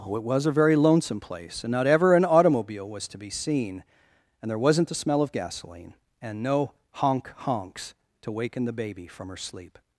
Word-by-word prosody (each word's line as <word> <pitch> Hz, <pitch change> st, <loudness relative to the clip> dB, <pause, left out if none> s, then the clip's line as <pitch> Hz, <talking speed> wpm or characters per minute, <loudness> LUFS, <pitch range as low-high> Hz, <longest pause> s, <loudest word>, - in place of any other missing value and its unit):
Oh, 95 Hz, +2 st, -6 dB
it 115 Hz, -, -5 dB
was 130 Hz, +5 st, -1 dB
a 155 Hz, -, +3 dB
very 155 Hz, +1 st, +5 dB
lonesome 155 Hz, -6 st, +4 dB
place, 85 Hz, -2 st, -11 dB
and 115 Hz, -, -5 dB
not 125 Hz, +1 st, 0 dB
ever 175 Hz, +6 st, +6 dB
an 175 Hz, +2 st, +5 dB
automobile 120 Hz, -, +3 dB
was 105 Hz, -2 st, -9 dB
to -, -, -16 dB
be 100 Hz, +1 st, -14 dB
seen, 105 Hz, -6 st, -4 dB, 0.6 s
and 110 Hz, -, -8 dB
there 110 Hz, -, -4 dB
wasn't 155 Hz, +7 st, +3 dB
the 165 Hz, -, -9 dB
smell 150 Hz, -2 st, 0 dB
of 145 Hz, -, -2 dB
gasoline, 85 Hz, 0 st, -10 dB, 0.3 s
and 110 Hz, -2 st, -10 dB
no 140 Hz, +1 st, -1 dB, 0.2 s
"honk 135 Hz, -2 st, -1 dB
honks" 105 Hz, -9 st, -6 dB, 0.3 s
to 115 Hz, -, -9 dB
waken 120 Hz, +3 st, -5 dB
the 120 Hz, -, -3 dB
baby 105 Hz, -6 st, -9 dB
from 95 Hz, +6 st, -15 dB
her 95 Hz, -, -13 dB
sleep. 90 Hz, -1 st, -12 dB
120 Hz, 205 wpm, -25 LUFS, 100-150 Hz, 0.6 s, ever